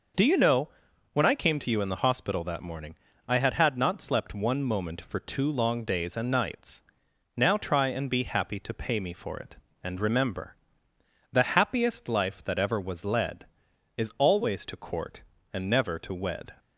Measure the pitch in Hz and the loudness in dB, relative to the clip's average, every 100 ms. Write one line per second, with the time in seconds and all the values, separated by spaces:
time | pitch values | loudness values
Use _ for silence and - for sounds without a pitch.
0 | _ - 240 339 180 131 156 _ _ _ | _ 2 4 6 6 4 0 _ _ _
1 | _ 147 160 285 175 147 - 107 98 92 | _ 2 2 4 0 0 0 0 0 2
2 | 131 123 - 95 85 85 87 80 76 - | 0 0 -2 -2 -2 -6 -6 -8 -10 -14
3 | _ _ - 123 131 - 156 127 135 202 | _ _ -2 0 0 2 0 2 0 0
4 | - 120 - 104 107 139 135 104 87 85 | -2 -2 -2 -2 0 0 0 -2 -2 -8
5 | - 101 - - 143 139 117 117 107 90 | -6 -6 -4 -2 -2 2 0 0 -2 -2
6 | 85 113 123 131 110 - - - _ _ | -2 -4 0 0 0 -8 -16 -18 _ _
7 | _ _ _ - 139 208 - 143 135 123 | _ _ _ 0 2 2 2 2 2 -2
8 | 139 123 120 104 90 101 - - - 113 | -2 -2 0 -2 -2 -6 -8 -8 -4 -2
9 | 90 87 - 82 - - _ _ 92 90 | -4 -8 -8 -8 -10 -16 _ _ -8 -2
10 | 107 120 135 82 - - _ _ _ _ | 0 2 0 -4 -10 -16 _ _ _ _
11 | _ _ _ 127 127 175 208 247 233 - | _ _ _ 2 4 4 2 2 0 -2
12 | - 110 95 - - 90 98 110 92 90 | 0 2 0 -2 -4 -2 0 0 -2 -6
13 | 101 117 87 - - _ _ _ _ - | -2 0 -2 -6 -18 _ _ _ _ -6
14 | 110 - 143 202 131 98 - - - 85 | -6 4 4 4 0 -4 -6 -12 -6 -6
15 | 78 - - _ _ 95 95 123 113 82 | -6 -12 -20 _ _ -6 2 2 2 -4
16 | - 92 92 80 - - _ | -6 -4 -4 -4 -10 -20 _